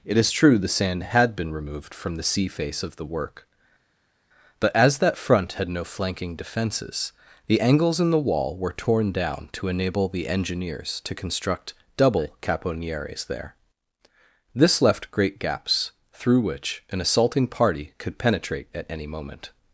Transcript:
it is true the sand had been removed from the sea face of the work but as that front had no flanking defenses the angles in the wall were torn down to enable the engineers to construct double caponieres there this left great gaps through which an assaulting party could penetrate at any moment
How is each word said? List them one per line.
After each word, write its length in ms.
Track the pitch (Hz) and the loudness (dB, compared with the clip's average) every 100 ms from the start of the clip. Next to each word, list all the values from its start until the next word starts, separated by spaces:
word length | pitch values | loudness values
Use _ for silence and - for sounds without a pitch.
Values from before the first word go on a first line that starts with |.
it 140 | - 110 | 2 2
is 140 | 110 | 2
true 260 | - 156 113 | 6 6 8
the 100 | 92 | 2
sand 360 | - 98 90 | 0 0 -2
had 320 | - 120 120 | 2 4 4
been 180 | 101 82 | 0 -6
removed 400 | 78 73 73 - | -6 -6 -10 -10
from 220 | - 92 | -10 -8
the 80 | 82 | -4
sea 240 | - - 92 | -2 0 -2
face 340 | - 73 - | -4 -6 -6
of 140 | 87 | -8
the 100 | - | -8
work 420 | 76 80 73 - _ _ _ _ _ _ _ _ _ _ _ _ | -8 -6 -6 -12 _ _ _ _ _ _ _ _ _ _ _ _
but 140 | - | 0
as 240 | 113 131 139 | 6 4 6
that 200 | 180 - | 0 0
front 340 | - 113 92 | 4 4 4
had 160 | - 87 | -4 -4
no 140 | 87 | -4
flanking 540 | 85 - 95 90 90 80 | -6 -4 -4 -4 -8 -8
defenses 760 | - 113 113 - - - - _ - - - | -6 -4 -2 -4 -6 -8 -8 _ -20 -20 0
the 140 | 107 | 4
angles 380 | 123 147 170 160 | 6 6 4 2
in 120 | 170 | 2
the 80 | 160 | 2
wall 380 | 127 78 67 87 | 0 -2 -2 -4
were 160 | 92 | -6
torn 380 | - - 113 104 | -2 0 2 2
down 380 | 92 85 71 78 | 0 -2 -4 -10
to 160 | - 95 | -6 -4
enable 400 | 90 95 101 95 | -2 -2 0 -2
the 200 | 90 71 | -2 -2
engineers 720 | 92 90 90 90 71 - - | -2 -2 -4 -6 -8 -8 -10
to 100 | - | -8
construct 600 | - 92 - - 90 - - _ - | -8 -4 -4 -2 -4 -6 -18 _ 2
double 400 | 135 95 76 _ | 4 4 -2 _
caponieres 840 | - 82 90 82 82 78 73 - | -4 -2 -2 -6 -6 -6 -8 -10
there 320 | - 65 - _ _ _ _ _ _ _ _ _ _ | -8 -8 -10 _ _ _ _ _ _ _ _ _ _
this 260 | 117 170 - | 4 4 6
left 300 | 123 - - | 4 4 -4
great 300 | - 98 - | 0 0 0
gaps 500 | 82 71 - - - _ _ | -6 -6 -4 -4 -4 _ _
through 280 | - 123 123 | -4 2 4
which 440 | 101 71 - - _ | 2 -4 -8 -10 _
an 100 | 92 | -4
assaulting 480 | 90 - 120 143 127 | 0 2 2 2 -2
party 440 | - 113 76 76 _ | 2 2 2 -8 _
could 180 | - - | -10 0
penetrate 520 | 120 95 - 76 69 | 0 0 -2 -8 -6
at 140 | 85 - | -10 -8
any 200 | 80 76 | -10 -8
moment 420 | 78 71 73 - _ _ | -10 -10 -14 -18 _ _